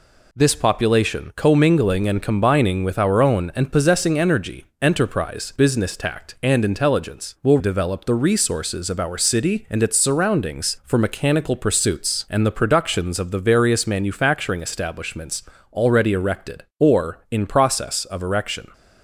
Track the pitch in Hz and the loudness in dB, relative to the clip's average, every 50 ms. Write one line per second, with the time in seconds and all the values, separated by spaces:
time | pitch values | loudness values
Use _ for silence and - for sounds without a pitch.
0 | _ _ _ _ _ _ _ 117 143 143 - - - 113 104 - 120 110 113 113 | _ _ _ _ _ _ _ 2 2 2 2 2 0 0 2 2 2 4 4 4
1 | 107 - - 73 71 82 - - - 156 151 147 151 160 170 156 117 98 92 95 | 2 2 -4 -6 -10 -12 -10 0 4 4 6 6 6 6 4 4 4 2 2 0
2 | 101 104 101 101 - - 110 101 110 120 143 151 123 95 92 95 92 92 - - | 0 0 0 -2 -2 -2 0 2 2 4 4 4 2 2 0 0 -2 -2 -2 0
3 | 104 98 95 107 135 139 120 95 90 87 - 127 135 - - 151 139 160 180 175 | 0 2 4 4 4 4 4 0 -2 -4 -2 -4 -4 0 0 2 4 4 2 2
4 | - 170 156 147 170 180 165 117 87 - - - - _ _ _ 139 151 175 - | 0 -2 0 0 2 0 0 0 -2 -8 -14 -16 -20 _ _ _ 0 0 2 2
5 | 127 - - - 82 - - - - - - - 139 139 131 117 98 90 - - | -2 -2 0 -4 -4 -4 -8 -12 -12 -10 0 2 2 2 2 -2 -4 -4 -6 -6
6 | - 87 - - - - - _ - 127 139 123 107 101 98 - 139 147 131 92 | -8 -8 -8 -8 -16 -20 -12 _ -2 0 2 2 2 0 -2 0 0 0 0 0
7 | 82 - 73 - - - - _ - 131 147 139 98 101 92 98 87 87 95 95 | -2 -6 -14 -14 -16 -16 -16 _ 2 4 4 4 4 0 -2 0 -2 -2 -4 -6
8 | - - 120 117 131 175 214 208 - - 90 80 78 - - 87 87 92 92 87 | -2 -2 -2 0 2 0 0 0 0 -2 -4 -6 -6 -8 -8 -8 -6 -6 -4 -4
9 | 90 85 90 87 - - - 113 123 175 214 214 - - 110 110 113 107 - - | -4 -6 -4 -4 -2 0 0 0 0 0 -2 -4 -6 -6 0 0 0 0 0 0
10 | - 139 139 156 180 214 214 156 95 80 71 69 - - - - _ - - 120 | 0 0 0 0 0 0 0 0 -2 -4 -8 -6 -6 -6 -6 -8 _ 0 0 2
11 | 107 104 - - - 143 147 160 156 - 127 - - 107 - - - 113 82 - | 2 0 -2 -2 -2 0 0 0 -2 -4 -6 -2 -2 -2 -2 0 0 0 -2 -2
12 | - - - - - _ - 104 107 107 - - 120 107 147 165 - - - 101 | -4 -6 -6 -6 -6 _ -2 0 0 0 0 0 0 2 2 0 0 -2 -4 -4
13 | 87 90 85 - 92 90 101 95 92 113 117 117 120 120 117 113 - 113 104 95 | -4 -4 -4 -6 -6 -4 -6 -2 2 2 4 4 4 2 2 0 -2 -2 -2 -2
14 | 98 101 98 - 135 139 151 - - - 98 87 82 - - - 90 82 80 85 | -2 -4 -4 -2 0 -2 0 -2 -4 -6 -6 -6 -6 -10 -8 -6 -8 -8 -8 -10
15 | 82 - - 80 80 69 - - - - - - _ _ _ - 117 123 120 117 | -12 -12 -12 -12 -12 -10 -12 -12 -12 -16 -20 -20 _ _ _ 0 2 4 4 4
16 | 110 110 98 92 92 98 92 - - - - - - _ _ _ 147 156 123 90 | 4 2 0 0 0 -2 -2 -4 -8 -14 -14 -14 -20 _ _ _ 4 6 6 4
17 | 82 82 - - _ _ 117 110 101 - - 139 143 - - - - - - - | 2 -2 -8 -12 _ _ -4 -4 -4 2 2 2 4 4 0 -4 -6 -8 -8 -8
18 | - - 95 90 90 90 98 104 - - - - - - - _ _ _ _ _ | -8 -8 -8 -8 -4 -2 -2 -2 -2 -4 -10 -10 -12 -18 -20 _ _ _ _ _